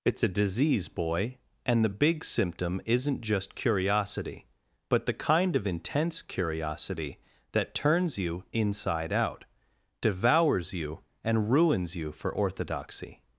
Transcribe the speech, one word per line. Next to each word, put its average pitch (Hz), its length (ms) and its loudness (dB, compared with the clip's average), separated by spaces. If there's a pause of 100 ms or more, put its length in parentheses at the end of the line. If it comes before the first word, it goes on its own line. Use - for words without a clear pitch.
It's - 200 2
a 113 40 4
disease, 104 600 2
boy, 90 500 -2 (280)
and 117 200 4
the 107 40 2
big 147 360 0
symptom 90 640 0
isn't 127 360 0
just 107 340 -2
curiosity, 98 920 -2 (400)
but 117 180 2
the 117 80 0
kind 170 420 2
of 101 120 0
intense 139 540 -2
curiosity 80 960 -4 (320)
that 104 220 -2
turns 170 440 0
you 87 360 -2
inside 95 580 0
out, 107 320 -2 (580)
devours 117 720 2
you 76 300 -4 (220)
and 110 280 2
ruins 127 440 2
you 78 180 -4
for - 180 -4
orthodoxy." - 920 -4 (140)